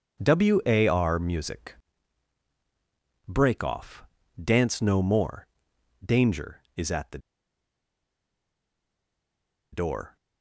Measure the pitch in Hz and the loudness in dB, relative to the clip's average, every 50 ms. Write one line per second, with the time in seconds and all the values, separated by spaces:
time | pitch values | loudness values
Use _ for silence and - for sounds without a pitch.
0 | _ _ _ _ 104 139 151 170 208 208 208 190 - - 113 110 110 95 78 90 | _ _ _ _ 2 2 2 4 4 2 2 2 2 2 2 4 4 4 2 2
1 | 87 80 82 85 87 85 87 80 73 - - - _ - - - _ _ _ _ | 2 0 0 0 -2 -2 -4 -4 -6 -8 -12 -14 _ -20 -20 -20 _ _ _ _
2 | _ _ _ _ _ _ _ _ _ _ _ _ _ _ _ _ _ _ _ _ | _ _ _ _ _ _ _ _ _ _ _ _ _ _ _ _ _ _ _ _
3 | _ _ _ _ _ - 92 131 139 131 110 _ - 65 58 - - - - - | _ _ _ _ _ -6 0 2 2 2 2 _ -4 -6 -6 -6 -12 -18 -20 -20
4 | - _ _ _ _ _ _ - 82 - 110 120 123 113 - - 113 104 98 95 | -20 _ _ _ _ _ _ -10 -2 2 2 2 2 2 -2 -2 0 2 2 2
5 | 92 95 104 110 90 - - - - _ _ _ _ _ _ _ _ _ _ _ | 2 2 2 0 0 -2 -8 -16 -20 _ _ _ _ _ _ _ _ _ _ _
6 | - - 120 123 127 117 87 76 - - - - _ _ _ - 85 - 87 76 | -2 0 2 4 4 2 0 -2 -8 -12 -16 -20 _ _ _ -8 -6 -4 -4 -6
7 | 71 _ - 71 - _ _ _ _ _ _ _ _ _ _ _ _ _ _ _ | -6 _ -16 -16 -16 _ _ _ _ _ _ _ _ _ _ _ _ _ _ _
8 | _ _ _ _ _ _ _ _ _ _ _ _ _ _ _ _ _ _ _ _ | _ _ _ _ _ _ _ _ _ _ _ _ _ _ _ _ _ _ _ _
9 | _ _ _ _ _ _ _ _ _ _ _ _ _ _ - - 87 80 65 50 | _ _ _ _ _ _ _ _ _ _ _ _ _ _ -6 -6 -4 -4 -4 -6
10 | - - _ _ _ _ _ _ | -8 -12 _ _ _ _ _ _